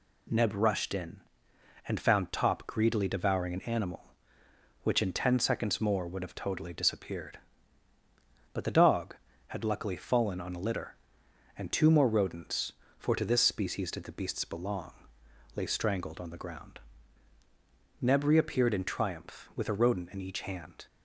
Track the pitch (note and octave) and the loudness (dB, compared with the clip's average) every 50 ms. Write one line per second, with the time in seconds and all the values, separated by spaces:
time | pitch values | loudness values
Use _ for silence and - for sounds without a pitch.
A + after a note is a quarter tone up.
0 | _ _ _ _ _ - A#2 A2+ A#2+ G#2+ G#2+ G2+ G#2+ A2 G#2+ - - - - F#2 | _ _ _ _ _ 0 2 2 2 2 2 4 4 4 4 2 -4 -2 -2 -4
1 | E2+ E2+ F#2+ G2 - _ _ _ _ _ _ _ _ - - - _ - A2+ - | -4 -6 -10 -14 -18 _ _ _ _ _ _ _ _ -20 -20 -16 _ -4 -4 0
2 | - B2 G#2+ G2+ F#2 - - - - A2 F#2+ - - - - A2+ A2 A2+ A2 G#2+ | 4 4 4 4 2 -2 -2 2 2 2 2 2 -4 -6 0 2 2 4 4 2
3 | G2 F#2 G2+ F#2 - G2 F#2+ F#2 F2+ F2+ F2+ F#2+ - A#2+ A#2 A#2 G#2 F2+ E2+ - | 0 0 0 0 2 2 2 2 0 -2 -4 -4 -4 -2 -2 -2 -2 -2 -4 -8
4 | - - _ _ _ _ _ _ _ _ _ _ _ _ _ _ _ A#2 G#2 - | -12 -20 _ _ _ _ _ _ _ _ _ _ _ _ _ _ _ 0 2 2
5 | G#2+ F#2+ - - - B2+ B2+ B2 - - B2 - A#2+ G#2+ - - A2 G#2+ G2+ F#2+ | 0 0 -2 0 2 2 2 2 2 0 0 0 0 -4 -2 0 0 0 0 0
6 | F2 F2 F2+ F#2+ F2+ - - - - G2+ F#2+ E2 F2+ F2 E2+ - F#2+ - - - | -2 -4 -6 -6 -8 -8 -8 -6 -4 -4 -4 -4 -6 -8 -8 -2 -2 -2 -2 -2
7 | - - G2+ F2 D#2+ D#2+ - - _ _ _ _ _ _ _ _ _ _ _ _ | -8 -8 -6 -6 -6 -10 -16 -20 _ _ _ _ _ _ _ _ _ _ _ _
8 | _ _ _ _ _ _ _ _ _ _ _ A#2+ - - G#2+ D#3+ F3 D#3+ A2 F2 | _ _ _ _ _ _ _ _ _ _ _ -4 -4 2 4 6 6 6 6 2
9 | E2 - - - _ _ _ _ _ _ - G#2+ G#2 G#2+ G#2+ - - G#2 F#2 F2 | -4 -8 -16 -20 _ _ _ _ _ _ -8 -4 -2 -2 -2 -2 -2 -4 -4 -6
10 | - - B2+ A#2+ A#2 G#2 F2+ F#2 F2 F2+ F2+ F2 F#2 A2+ - - - - - _ | -2 0 2 2 2 2 -2 -4 -6 -6 -6 -4 -2 -2 -2 -2 -6 -8 -14 _
11 | _ _ _ _ _ _ _ _ _ _ _ - G2+ - - - D3+ D#3+ D#3+ D3+ | _ _ _ _ _ _ _ _ _ _ _ -10 -6 -6 0 4 6 6 8 8
12 | C#3 A#2 G#2+ A2 G2 F#2 - E2+ E2 - - - - - - _ _ _ _ _ | 6 6 4 4 2 2 -2 -8 -8 -6 -6 -6 -6 -6 -10 _ _ _ _ _
13 | - - A2+ - G#2+ F#2+ A#2+ A#2 - - - - G2+ F2+ - - F#2+ F2 - F#2+ | -2 0 0 0 2 2 2 2 2 0 0 0 -2 -2 -2 -4 -4 -4 -6 -8
14 | F2 - E2 - F#2 - - - - - E2+ E2+ F2 G2+ G#2 F#2+ E2 - - - | -10 -10 -8 -6 -6 -6 -6 -8 -8 -8 -8 -6 -4 -4 -4 -4 -6 -10 -16 -20
15 | - - _ _ - - - - - - - G#2 F#2+ - - - - G#2+ G2 F#2 | -20 -20 _ _ -20 -20 -20 -20 -20 -10 -6 -6 -4 -4 -4 -2 -2 -2 -2 -2
16 | E2 D#2 D#2+ - F2+ E2 E2+ F2 - F2 E2 - - - - - - - - - | -4 -6 -8 -8 -10 -10 -10 -8 -8 -10 -10 -10 -14 -16 -18 -20 -20 -20 -20 -20
17 | - _ _ _ _ _ _ _ _ _ _ _ _ _ _ _ _ _ _ _ | -20 _ _ _ _ _ _ _ _ _ _ _ _ _ _ _ _ _ _ _
18 | B2+ A#2+ C3+ C#3+ C#3+ C#3+ D#3 D#3+ D#3 - - B2+ B2 A#2+ G#2+ F#2+ F#2 - - - | 2 2 2 4 4 6 4 4 4 2 2 2 2 4 2 0 -2 -4 -2 -2
19 | A2+ G2 F2 D#2+ - - - - - - - - G#2+ - G#2 F#2+ A#2 B2 A#2 F#2 | -2 -2 -2 -6 -10 -14 -16 -18 -20 -10 -6 -4 -2 -2 2 4 4 4 4 2
20 | F2 E2+ - F#2+ F#2 F#2+ - - - - F#2+ F2+ D2+ - - - - _ _ _ | -4 -6 -8 -8 -8 -6 -8 -6 -6 -6 -6 -8 -8 -14 -16 -18 -20 _ _ _